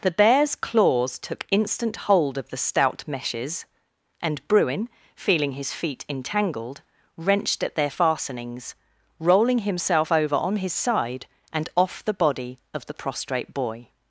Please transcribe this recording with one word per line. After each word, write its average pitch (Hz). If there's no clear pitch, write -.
The 190
bear's 254
claws 135
took -
instant 220
hold 147
of 131
the 135
stout -
meshes, 135
and 156
bruin, 185
feeling 147
his 135
feet -
entangled, 135
wrenched 190
at -
their 147
fastenings, 123
rolling 208
himself 180
over 151
on 185
his 185
side 131
and 160
off -
the 214
body 127
of -
the -
prostrate -
boy. 120